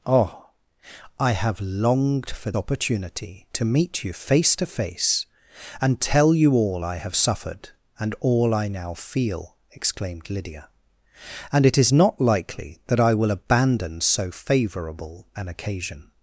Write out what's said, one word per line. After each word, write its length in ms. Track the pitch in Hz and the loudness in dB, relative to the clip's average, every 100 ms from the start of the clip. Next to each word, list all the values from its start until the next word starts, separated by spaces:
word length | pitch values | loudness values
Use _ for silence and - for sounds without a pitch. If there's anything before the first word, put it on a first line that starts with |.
"Oh! 440 | - 127 98 - - _ _ _ - - - - | 4 2 2 -4 -20 _ _ _ -20 -20 -20 -2
I 140 | 131 | -2
have 280 | 104 113 101 | 0 -2 -2
longed 680 | 98 95 117 131 139 139 - | -6 0 2 2 2 0 -4
for 220 | - 110 | -8 -4
opportunity 920 | 98 - 139 - 110 90 - 110 98 _ | -4 -2 -4 -2 -2 -4 -10 -12 -16 _
to 120 | - | -4
meet 380 | 113 131 175 - | 0 2 0 -4
you 100 | 98 | -6
face 420 | - - 139 165 - | -8 2 4 4 2
to 80 | |
face, 600 | 180 - 92 92 - - - _ _ - - - | 0 -4 -6 -2 -2 -2 -6 _ _ -20 -18 -2
and 180 | 135 120 | 0 2
tell 360 | - 147 156 | 2 4 4
you 180 | 165 151 | 6 4
all 320 | 127 104 90 | 4 2 -2
I 140 | 85 87 | -6 -6
have 180 | 95 | -2
suffered, 540 | - - 101 85 85 - _ _ - | 2 2 0 -6 -12 -18 _ _ -6
and 160 | 107 - | -6 -2
all 340 | 131 120 120 | 0 2 2
I 140 | 107 104 | 0 -2
now 280 | 95 87 | -6 -8
feel!" 640 | 82 - 135 117 85 82 _ _ | -10 -6 -4 -2 -4 -10 _ _
exclaimed 580 | - - - 95 85 - | -2 -2 -2 -8 -8 -8
Lydia; 400 | 101 87 76 - _ _ _ _ _ - - - | -8 -8 -14 -20 _ _ _ _ _ -18 -16 -2
"and 120 | 143 | 4
it 120 | 135 139 | 4 6
is 160 | 117 | 4
not 280 | 143 196 - | 6 4 4
likely 580 | 123 104 82 - 76 - - | 2 2 -2 -12 -14 -16 -2
that 120 | 120 | 2
I 160 | 117 | 4
will 160 | 110 110 | 2 0
abandon 720 | 98 _ 123 131 117 85 82 | -2 _ 2 4 0 -4 -2
so 300 | - - 92 | 0 0 -2
favourable 960 | - - 139 110 92 80 78 80 85 - | -10 -2 0 0 -4 -10 -10 -14 -14 -16
an 140 | - 90 | -10 -10
occasion. 640 | 82 - 95 82 76 78 _ | -8 -8 -8 -8 -12 -20 _